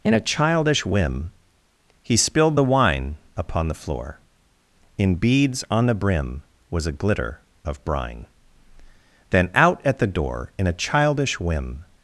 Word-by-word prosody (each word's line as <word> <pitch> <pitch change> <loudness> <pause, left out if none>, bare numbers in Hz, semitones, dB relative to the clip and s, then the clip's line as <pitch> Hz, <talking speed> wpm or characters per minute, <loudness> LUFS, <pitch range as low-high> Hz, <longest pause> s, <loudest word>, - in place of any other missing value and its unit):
In 110 - +3
a 110 - +5
childish 155 +2 +2
whim, 85 -5 -2 0.7
He 115 - 0
spilled 155 +6 +4
the 140 - +5
wine 80 - +2 0.2
Upon 80 -1 -4
the 75 - -3
floor, - - -9 0.8
In 95 -3 +2
beads 130 - +2
on 115 +3 +2
the 120 - +3
brim 75 - -3 0.3
Was 85 -1 -4
a 80 - -3
glitter 70 - -3 0.2
of 75 0 -8
brine, 65 -6 -6 1.0
Then, 90 -1 +3
out 170 +2 +5
at 135 -2 0
the 120 - +2
door 65 -9 -5
In 95 -2 0
a 85 - 0
childish 145 - +1
whim! 75 -5 -5
95 Hz, 150 wpm, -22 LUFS, -, 1.0 s, a